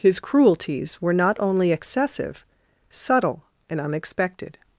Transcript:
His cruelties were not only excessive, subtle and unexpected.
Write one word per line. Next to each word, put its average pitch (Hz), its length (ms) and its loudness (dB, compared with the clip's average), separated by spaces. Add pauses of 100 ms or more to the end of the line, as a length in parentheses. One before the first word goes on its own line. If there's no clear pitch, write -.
His 190 180 4
cruelties 170 840 2
were 175 100 0
not 180 280 2
only 190 320 2
excessive, - 720 -4 (420)
subtle 190 560 -2 (240)
and 156 140 -4
unexpected. 156 760 -6 (220)